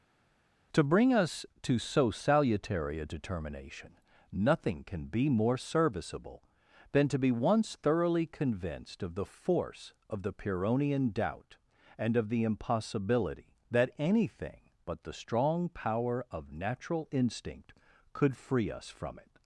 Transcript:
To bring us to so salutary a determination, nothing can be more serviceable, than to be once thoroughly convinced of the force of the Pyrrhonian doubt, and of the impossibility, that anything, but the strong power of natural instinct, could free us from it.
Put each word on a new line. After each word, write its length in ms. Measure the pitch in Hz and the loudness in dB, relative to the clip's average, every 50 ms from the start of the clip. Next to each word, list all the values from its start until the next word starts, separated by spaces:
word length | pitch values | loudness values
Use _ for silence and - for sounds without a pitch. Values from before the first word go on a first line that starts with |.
| _ _ _ _ _ _ _ _ _ _ _ _ _ _ - | _ _ _ _ _ _ _ _ _ _ _ _ _ _ 2
To 120 | 160 151 | 2 4
bring 280 | 139 165 202 247 262 254 | 6 6 6 6 6 6
us 320 | 220 180 - - - - - _ _ - | 4 2 2 -2 -10 -14 -16 _ _ -2
to 140 | - 131 | 0 0
so 340 | 110 - - - 156 135 110 | 0 0 0 2 2 2 2
salutary 840 | - - - - 143 151 147 123 107 98 - - 104 85 76 71 76 80 | 0 -2 0 2 4 4 4 4 2 0 0 -2 -4 -2 -2 -4 -4 -6
a 60 | 76 | -6
determination, 920 | 76 82 78 - - 90 85 78 76 71 69 67 - - - - - - _ _ _ _ - _ _ | -8 -8 -10 -8 -6 -6 -6 -6 -8 -10 -10 -14 -16 -16 -18 -18 -20 -20 _ _ _ _ -20 _ _
nothing 540 | - 90 101 131 165 - - - 87 71 67 | -4 0 2 2 2 2 0 -6 -6 -6 -10
can 220 | - - 82 71 | -8 -8 -8 -8
be 200 | 69 - 113 135 | -4 -2 0 2
more 300 | 156 135 107 107 117 131 | 4 4 4 4 2 0
serviceable, 880 | 127 - - - 160 165 151 107 - - - - - - 123 - - _ _ _ _ _ _ _ - - - - | -2 -4 -2 0 2 2 2 0 -4 -8 -8 -12 -12 -12 -14 -18 -18 _ _ _ _ _ _ _ -20 -18 0 2
than 160 | 139 143 135 | 2 4 4
to 100 | - 131 | 2 2
be 120 | 131 131 | 2 2
once 440 | 120 117 123 170 208 226 214 - - | 2 4 4 4 4 4 2 0 -6
thoroughly 500 | _ - 147 156 170 170 175 170 170 165 | _ 0 2 2 4 2 2 2 0 0
convinced 800 | - - - 151 131 110 92 90 85 71 65 62 - - - 104 | -2 -4 -2 -2 0 0 -2 -4 -6 -6 -8 -12 -16 -10 -8 -8
of 120 | 87 85 | -6 -4
the 100 | 101 92 | -6 -6
force 680 | - - - _ - 180 147 85 60 - - - - _ _ _ - | -6 -8 -6 _ 0 0 0 0 -4 -10 -16 -20 -20 _ _ _ -10
of 140 | 110 98 92 | -10 -6 -6
the 80 | 101 | -6
Pyrrhonian 840 | 90 - - 104 95 87 92 107 120 135 147 143 139 139 135 120 95 | -6 -4 -4 -2 0 0 2 2 2 2 2 0 0 0 0 0 0
doubt, 440 | 113 101 78 69 64 - _ - _ _ _ _ _ _ - - | 0 -2 -2 -4 -8 -18 _ -20 _ _ _ _ _ _ -20 -6
and 180 | - 110 117 113 | -2 -2 2 2
of 140 | 120 110 104 | 2 2 2
the 140 | 120 117 113 | 0 2 2
impossibility, 1120 | 110 107 - - - 120 113 - - - 107 98 98 123 123 104 82 - 71 - _ _ _ _ _ | 2 0 -2 0 -2 -2 -2 -2 -4 -6 -4 0 2 2 2 2 0 -4 -6 -12 _ _ _ _ _
that 220 | 113 120 123 127 - | 2 2 2 2 0
anything, 720 | - 147 165 208 233 202 127 _ - 80 71 - - _ _ _ _ _ | -2 0 2 4 2 2 0 _ -8 -10 -10 -10 -14 _ _ _ _ _
but 180 | - 82 - _ | -8 -8 -8 _
the 100 | 80 - | -12 -12
strong 540 | - - - 117 113 131 151 165 175 175 | -12 -8 -2 0 0 2 2 0 0 -2
power 580 | 170 _ - - 117 110 117 120 123 120 123 - _ | -4 _ -6 -4 -2 -2 -2 -2 -2 -2 -4 -6 _
of 220 | - 82 73 69 71 | -10 -10 -10 -10 -10
natural 560 | 78 92 104 127 - - - 170 160 156 _ | -6 -4 -4 -4 -6 -6 -4 -4 -4 -4 _
instinct, 640 | - 131 127 117 - - - 87 65 - - - - _ _ _ _ _ _ _ _ | 0 0 2 0 0 -4 -10 -12 -12 -12 -18 -20 -20 _ _ _ _ _ _ _ _
could 240 | - 147 139 127 | 0 0 0 0
free 340 | - - - 135 123 107 82 | -2 -6 -2 0 0 0 0
us 180 | 65 - - - | -4 -8 -12 -16
from 300 | - - - 65 62 - | -14 -10 -10 -10 -10 -12
it. 120 | - _ _ _ _ | -20 _ _ _ _